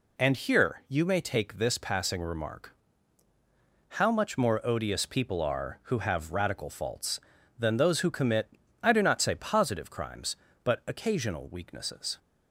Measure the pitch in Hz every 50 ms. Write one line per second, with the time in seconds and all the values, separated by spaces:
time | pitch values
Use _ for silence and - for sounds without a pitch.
0 | _ _ _ - 127 135 135 - - - 262 196 107 80 - - _ _ 131 147
1 | 170 180 190 175 - - - 117 101 - - 92 110 120 - - - - 101 95
2 | 90 - 98 90 85 85 85 80 78 - - - - - _ _ _ _ _ _
3 | _ _ _ _ _ _ _ _ _ _ _ _ _ _ _ _ _ _ - -
4 | 185 220 233 214 208 - - - 123 117 110 107 - 123 117 113 110 104 98 87
5 | - - - 135 123 - 101 85 78 73 69 67 69 64 - - _ - 127 113
6 | 92 101 92 85 78 80 80 98 101 101 98 - 78 69 - - - 62 50 -
7 | - - - - _ _ _ _ _ _ _ - 117 110 110 117 147 180 165 -
8 | - 175 - - 139 120 110 110 107 _ - _ _ _ _ _ - 220 233 220
9 | 196 165 123 - - 120 90 - - - - 220 196 139 101 85 69 - - -
10 | 76 65 62 60 67 - - _ _ _ _ _ _ 123 117 - _ - - -
11 | - 226 214 170 113 110 85 71 65 71 87 90 87 - - - - - - -
12 | - - - - _ _ _ _ _ _